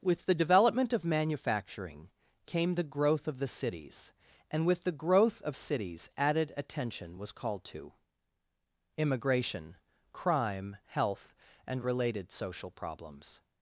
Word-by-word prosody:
With 180 -2 +1
the 185 - +6
development 210 +9 +6
of 215 -8 +1
manufacturing 105 - -1 0.4
came 170 +1 +1
the 175 0 0
growth 145 0 +1
of 150 -4 -3
the 140 +1 -2
cities, 85 - -7 0.4
and 155 +1 0
with 180 0 +3
the 180 - +1
growth 185 +8 +4
of 150 - -4
cities 95 - -5
added 150 +2 +3
attention 120 - -6
was 100 +1 -8
called 105 -6 -5
to - - -12 1.0
immigration, 125 - 0 0.4
crime, 100 -3 0
health, - - -2 0.3
and 130 -1 -4
related 120 -6 -1
social - - -7
problems. 75 -3 -11
140 Hz, 130 wpm, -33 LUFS, 100-165 Hz, 1.0 s, the